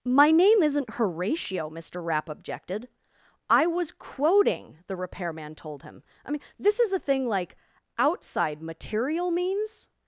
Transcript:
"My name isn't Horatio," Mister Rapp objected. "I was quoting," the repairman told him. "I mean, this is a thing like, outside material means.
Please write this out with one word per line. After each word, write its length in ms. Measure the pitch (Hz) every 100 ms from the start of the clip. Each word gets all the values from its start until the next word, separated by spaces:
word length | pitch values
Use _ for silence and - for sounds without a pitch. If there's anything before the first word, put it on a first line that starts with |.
"My 280 | 247 262 294
name 320 | 320 381 453
isn't 320 | 302 285 254
Horatio," 720 | - 208 160 185 320 - 185 156
Mister 320 | 160 160 175
Rapp 260 | 165 156 -
objected. 640 | 151 160 135 - 202 240 _ _ _ _ _ -
"I 160 | 240 339
was 240 | 339 320
quoting," 880 | - - - 269 403 269 165 92 151 -
the 80 |
repairman 580 | 185 180 - 175 160 151
told 300 | 156 156 147
him. 180 | 147 95 _ _
"I 80 | -
mean, 100 | 294 - _
this 220 | 311 -
is 140 | 440
a 60 | 370
thing 280 | - 269 254
like, 300 | 196 180 - _ _ _ -
outside 640 | 269 349 - 214 160 151
material 680 | 160 165 - 214 269 320 359
means. 600 | 339 359 392 427 - - _